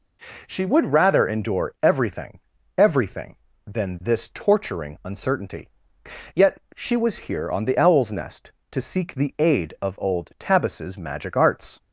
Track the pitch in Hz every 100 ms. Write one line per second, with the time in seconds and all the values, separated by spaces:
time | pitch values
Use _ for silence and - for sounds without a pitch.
0 | _ _ - - - - 185 285 220 147
1 | 190 147 107 110 110 92 82 _ 160 143
2 | 113 - 65 - _ _ _ - 202 143
3 | 101 - - - _ _ - 110 98 87
4 | 92 113 - - - 208 - 90 73 76
5 | 92 101 - 135 98 90 - _ _ _
6 | - - - - 190 - _ - - 240
7 | 226 - - 82 82 95 110 131 165 156
8 | 113 101 62 - - _ _ 135 - 185
9 | 180 127 143 - 165 123 82 - 98 92
10 | 98 90 82 _ - 190 113 - 82 92
11 | 78 71 95 127 151 - - - _